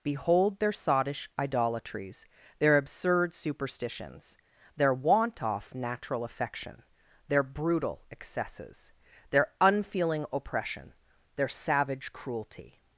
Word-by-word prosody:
Behold 175 +7 +3
their 210 0 +3
sottish 140 -7 +1
idolatries, 115 -7 -2 0.3
their 150 -1 +8
absurd 175 +5 +2
superstitions, 135 -7 -4 0.4
their 140 -2 +5
want 210 - +3
off 105 +1 -3
natural 120 -1 -4
affection, 115 - -7 0.4
their 140 0 +4
brutal 155 +4 -2
excesses, - - -5 0.4
their - - +4
unfeeling 190 -6 +3
oppression, - - -4 0.4
their - - +1
savage 140 -1 +1
cruelty! 115 -5 -9
140 Hz, 95 wpm, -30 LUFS, 125-170 Hz, 0.4 s, their